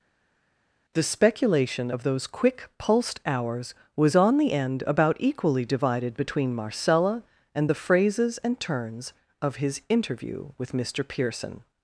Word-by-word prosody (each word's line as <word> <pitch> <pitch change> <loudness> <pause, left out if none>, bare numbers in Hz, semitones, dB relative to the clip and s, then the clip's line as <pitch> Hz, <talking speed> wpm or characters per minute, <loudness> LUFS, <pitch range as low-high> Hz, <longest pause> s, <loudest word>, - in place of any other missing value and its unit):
The 160 - +3
speculation 155 - +2
of 125 0 -5
those 135 -1 -1
quick 255 - 0
pulsed 230 +3 +1
hours 120 -3 -3 0.2
was 150 +2 +4
on 210 +10 +7
the 295 -3 +3
end 130 -1 -1
about 155 +2 +3
equally 170 - +1
divided 125 -2 -1
between 140 -4 -2
Marcella 165 - +1 0.3
and 150 +1 0
the 155 - +3
phrases 210 +8 +2
and 240 +2 -3
turns 120 +1 -5 0.3
of 145 -2 -2
his 140 0 -3
interview 150 - -2
with 125 0 -8
Mister 130 +2 -2
Pearson. 130 -4 -5
145 Hz, 135 wpm, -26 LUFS, 125-205 Hz, 0.3 s, on